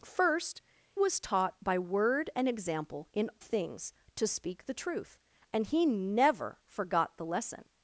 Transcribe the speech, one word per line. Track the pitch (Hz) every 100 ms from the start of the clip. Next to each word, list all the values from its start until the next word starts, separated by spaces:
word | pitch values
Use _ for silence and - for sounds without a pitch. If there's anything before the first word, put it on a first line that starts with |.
First, | - - 359 320 - - _ _ _
was | - 392 -
taught | - 190 185 -
by | - 185
word | 180 196 220 277 311 -
and | 254
example | 226 175 160 151 147 -
in | 208 220 _
things | - 220 160 117 - _ _ -
to | 220
speak | - 180 180 -
the |
truth, | 254 - 311 - - _ _ _
and | 220 214
he | 311 330
never | 214 190 208 285 208 113 - _
forgot | - 185 175 160 -
the |
lesson. | 165 175 - - - _